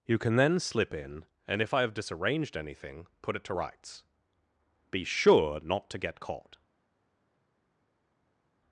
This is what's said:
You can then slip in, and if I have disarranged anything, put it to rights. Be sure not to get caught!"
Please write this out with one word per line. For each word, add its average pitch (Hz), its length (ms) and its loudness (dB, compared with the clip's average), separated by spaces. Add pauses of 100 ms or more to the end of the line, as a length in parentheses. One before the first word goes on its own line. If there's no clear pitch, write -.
You 113 120 4
can 113 180 2
then 151 240 4
slip - 340 -2
in, 71 320 -10 (200)
and 101 140 -2
if 110 140 0
I 131 80 4
have 113 120 -2
disarranged 110 640 -2
anything, 73 500 -10 (140)
put 107 160 -4
it 98 80 -10
to 101 100 -6
rights. - 520 -8 (840)
Be 92 140 -2
sure 78 580 4
not 90 280 -2
to 101 80 -10
get 87 240 -8
caught!" - 380 -10 (2250)